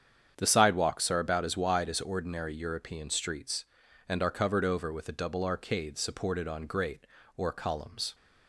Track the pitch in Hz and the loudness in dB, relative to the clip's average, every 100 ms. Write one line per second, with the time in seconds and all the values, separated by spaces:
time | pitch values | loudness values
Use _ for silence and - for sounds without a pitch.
0 | _ _ _ - 95 113 107 87 82 - | _ _ _ -2 4 8 8 8 2 2
1 | - 90 85 90 85 92 90 90 85 80 | 0 0 2 2 0 0 2 2 2 -4
2 | 90 95 85 85 80 78 82 82 - 82 | -2 -4 -4 -4 -6 -4 -4 -6 -6 -10
3 | 76 - - 76 - - - _ - - | -4 -4 -2 -6 -6 -8 -8 _ -20 -20
4 | - 90 90 - 101 98 92 90 82 78 | -4 0 0 2 2 2 2 0 -2 -6
5 | - 80 85 90 92 90 - 104 76 71 | -8 -6 -4 -2 -2 -4 -2 -4 -4 -6
6 | - - 98 90 80 80 78 95 85 69 | -8 -4 -2 -2 -4 -6 -4 -2 -2 -6
7 | - - - - 90 - - 78 - - | -18 -20 -20 -4 -4 -2 -4 -4 -6 -8
8 | - - _ _ | -8 -8 _ _